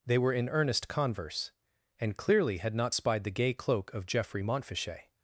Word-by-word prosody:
They 120 0 +4
were 130 +1 +4
in 125 0 0
earnest 155 -4 +2
converse, 115 - -2 0.5
and 105 -3 -2
clearly 190 - +4
had 110 +5 -3
not 120 +1 +1
spied 110 -4 +2
the 105 - -4
gay 120 +6 +2
cloak 100 -4 -1
of 100 -4 -6
Geoffrey 100 -1 -1
Montfichet. 120 +6 -3
120 Hz, 185 wpm, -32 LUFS, 105-130 Hz, 0.5 s, They